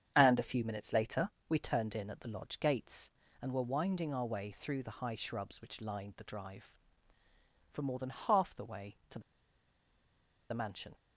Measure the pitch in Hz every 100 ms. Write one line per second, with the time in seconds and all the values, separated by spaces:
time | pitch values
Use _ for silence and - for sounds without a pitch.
0 | _ 147 131 123 - 127 113 110 - 113
1 | 113 - 185 _ _ 156 - 120 110 110
2 | 101 - 120 101 - - 151 127 - -
3 | - _ _ - 131 131 120 139 190 190
4 | 151 135 120 107 104 101 - 135 127 -
5 | 123 113 - 107 101 - 107 - 107 101
6 | 101 - - 104 95 101 - - _ _
7 | _ _ _ _ _ _ _ - 139 127
8 | 131 - - 202 185 - 110 101 101 -
9 | _ - - _ _ _ _ _ _ _
10 | _ _ _ _ _ 117 110 92 - 82
11 | _